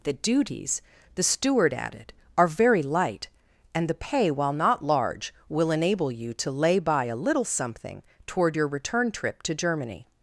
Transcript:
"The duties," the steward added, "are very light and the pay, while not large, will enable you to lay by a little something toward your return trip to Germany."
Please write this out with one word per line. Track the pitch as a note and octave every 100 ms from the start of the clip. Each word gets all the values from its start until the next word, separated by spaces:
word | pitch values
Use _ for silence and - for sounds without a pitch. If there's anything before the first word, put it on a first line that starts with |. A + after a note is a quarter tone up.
"The | -
duties," | C3+ G#3+ C4 B3 A2+ F#2+ - - - -
the | -
steward | F3 - C4+ C4 E3
added, | A#2+ A2+ G#2+ - - -
"are | - F3
very | D#3 A#3 G#3
light | C#3 D#3+ D#3+ F#2+ - _ _ _ _
and | E3 E3
the |
pay, | D#3+ - C#4+ F#3+
while | C#3 C#3+
not | D3 F3+ B3
large, | D3 D3 G#2+ - - - _
will | D3+ D#3+
enable | D#3 E3+ G3+ C#3+
you | A#2 A#2
to | A#2 D3+
lay | C3+ D#3+ F#3+
by | D#3+ D3
a | B2
little | A#2 G#3+ D#4
something | A3+ - B2 G#2+ F#2 G2 _ _
toward | - - E3+
your | D#3 D3
return | C#3+ - A#3 A#3+
trip | - A2+ -
to | -
Germany." | D#3 F3 D#3+ A#2 F#2 - _